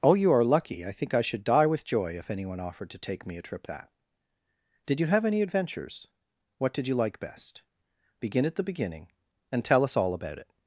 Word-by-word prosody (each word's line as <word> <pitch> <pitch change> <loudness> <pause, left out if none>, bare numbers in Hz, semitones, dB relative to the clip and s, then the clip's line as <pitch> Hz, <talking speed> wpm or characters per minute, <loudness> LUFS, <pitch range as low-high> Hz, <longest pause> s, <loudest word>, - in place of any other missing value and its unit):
Oh, 170 - +9
you 195 -2 +5
are 120 - +7
lucky! 125 - +2
I 100 - -7
think 100 - -6
I - - +5
should 115 -2 -2
die 155 +7 +6
with 155 -1 -1
joy 85 0 -1
if 85 - -9
anyone 95 -3 -6
offered 90 -5 -9
to - - -12
take - - -7
me 90 -2 -9
a 85 - -12
trip - - -11
that. - - -11 1.0
Did 140 +3 0
you 165 - +3
have 210 +6 +4
any 210 -1 +2
adventures? 190 -4 -2 0.5
What 130 0 0
did 140 -3 -3
you 130 - +1
like 110 -4 -1
best? - - -10 0.6
Begin 125 +5 +1
at 160 - -3
the 195 - -1
beginning, 90 - -6 0.4
and 120 -2 -1
tell 130 -1 +6
us 135 - 0
all 90 -1 +2
about 90 - -8
it!" - - -20
125 Hz, 225 wpm, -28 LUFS, -, 1.0 s, Oh